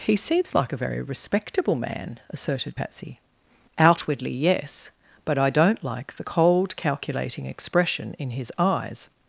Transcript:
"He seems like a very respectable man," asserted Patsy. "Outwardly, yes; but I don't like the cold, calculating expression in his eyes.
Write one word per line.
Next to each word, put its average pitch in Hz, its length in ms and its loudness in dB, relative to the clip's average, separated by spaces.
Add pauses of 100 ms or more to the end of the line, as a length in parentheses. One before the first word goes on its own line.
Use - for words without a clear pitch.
"He 214 120 4
seems 339 400 0
like 139 180 2
a 135 40 -6
very 123 240 -4
respectable 165 720 -2
man," - 440 -6 (120)
asserted 127 460 -4
Patsy. - 440 -8 (600)
"Outwardly, 147 520 4
yes; 143 600 -2 (340)
but 143 140 0
I 139 100 4
don't 170 340 4
like 123 340 -8
the - 60 -12
cold, 180 540 4
calculating 131 720 -4
expression 131 680 0
in 135 160 -6
his 123 280 -6
eyes. 165 500 0 (200)